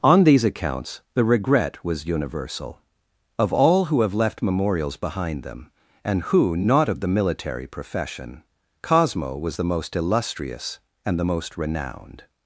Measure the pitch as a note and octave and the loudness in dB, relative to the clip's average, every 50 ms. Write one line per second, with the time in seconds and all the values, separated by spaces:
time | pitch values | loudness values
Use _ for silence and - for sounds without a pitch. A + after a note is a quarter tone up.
0 | - C3 E3 F#3+ F#3 D#3 C#3+ B2+ A2+ G#2 - - F#2 D2 C2 B1+ D2 - - - | 6 8 6 8 8 8 6 6 4 2 0 -2 -4 -4 -4 -4 -8 -10 -14 -16
1 | _ _ _ B2+ A#2 A2 A#2+ A2+ F#2+ B2+ C#3 B2 E2+ C#2+ - - - E2+ E2 D2 | _ _ _ 0 4 4 2 2 4 2 2 2 2 0 -6 -6 -4 -4 -4 -4
2 | D2+ E2 E2+ D#2 D2 C2 C#2 D2+ C2+ C#2 - - C#2 A#1+ - _ _ _ _ _ | -2 -2 -2 -2 -2 -4 -6 -8 -8 -8 -10 -10 -12 -12 -14 _ _ _ _ _
3 | _ _ _ _ _ _ _ - A2+ F#2 - D#2+ C3+ D#3 F3+ F#3+ F#3 D3+ D#3 B2+ | _ _ _ _ _ _ _ -2 0 0 4 4 4 6 6 4 2 2 2 2
4 | A2 G2+ F#2 G#2+ A2+ A2 - - - G2 F#2 F#2+ G2 G#2 F#2+ E2 D2+ D2 - - | 2 2 2 0 0 0 0 -2 -2 0 0 0 0 0 0 0 -2 -4 -4 -6
5 | - E2 - F#2 F2+ E2 D#2 C#2 B1+ C2 A1+ B1 - _ _ _ _ _ _ _ | -8 -6 -4 -4 -4 -4 -4 -6 -8 -10 -14 -14 -18 _ _ _ _ _ _ _
6 | _ G#2 G2+ F#2 E2+ - - F#3 C3+ F#2 E2 F2 F#2 G#2+ C3 D3 D#3 B2 F#2 - | _ -2 -2 -2 0 2 4 4 4 4 2 0 2 2 4 2 2 0 -2 -2
7 | G2 F2+ F#2+ G#2 G2+ F2+ D#2 - - D2+ B1+ B1 C2 B1+ - - C#2+ - - F#2+ | -2 0 2 2 2 0 -2 -2 -6 -8 -8 -8 -10 -10 -12 -14 -12 -6 -6 -6
8 | D2+ - - - C2 A#1+ C2 D#2 _ _ _ _ _ _ _ _ - - E3 E3 | -6 -6 -8 -12 -14 -14 -14 -18 _ _ _ _ _ _ _ _ -4 0 2 2
9 | E3 C#3 - F#2 C#2+ C2 C2 C#2+ D#2+ E2+ D2 - F2 F2 F2 E2 D#2 - - F2+ | 2 2 -2 -4 -6 -6 -6 -4 -6 -6 -4 -2 -2 0 0 -2 -4 -4 -4 -2
10 | E2 F2 G#2 A#2 A2+ - - - D2 C2 B1 - - - - - _ _ _ _ | 0 0 0 0 -2 -4 -8 -8 -8 -8 -8 -10 -10 -12 -12 -14 _ _ _ _
11 | _ G#2 F2+ E2+ F2 F2 F2 E2 - - - E2 D#2 D#2 D#2+ D#2 C#2 B1+ - - | _ -4 -2 0 0 -2 -2 -2 -4 -8 -8 -6 -4 -4 -4 -4 -6 -8 -10 -12
12 | - - - - - _ _ _ _ | -16 -18 -18 -20 -20 _ _ _ _